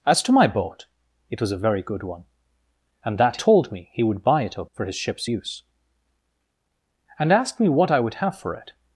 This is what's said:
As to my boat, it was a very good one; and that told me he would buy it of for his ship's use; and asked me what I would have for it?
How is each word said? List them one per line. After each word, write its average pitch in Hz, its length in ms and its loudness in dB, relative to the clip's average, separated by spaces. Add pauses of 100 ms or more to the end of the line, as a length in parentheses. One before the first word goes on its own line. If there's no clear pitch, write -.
As 156 180 2
to - 80 0
my 240 160 6
boat, 98 400 -6 (420)
it 117 100 -10
was 104 120 -2
a 98 60 -4
very 98 240 0
good 98 200 -8
one; 90 240 -12 (800)
and 107 120 -4
that 120 220 2
told 208 320 4
me 90 220 -14
he 120 100 -2
would 107 200 0
buy 143 200 2
it - 160 -8
of 85 140 -10
for 104 120 -8
his 92 120 -8
ship's - 320 -8
use; - 380 -8 (1600)
and 156 120 2
asked 247 280 0
me 220 80 4
what 147 240 2
I 139 80 4
would 113 160 -2
have 190 220 -4
for - 160 -8
it? - 180 -16 (240)